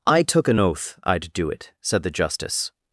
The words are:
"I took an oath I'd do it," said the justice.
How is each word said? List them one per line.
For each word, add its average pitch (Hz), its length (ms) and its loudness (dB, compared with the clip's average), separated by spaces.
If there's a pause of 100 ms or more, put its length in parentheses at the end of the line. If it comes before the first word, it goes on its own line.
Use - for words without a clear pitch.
"I 165 160 4
took 160 240 2
an 113 120 4
oath 90 460 0
I'd 82 300 -2
do 82 160 -2
it," - 220 -10 (100)
said 95 220 -2
the 87 80 -4
justice. - 600 -4 (220)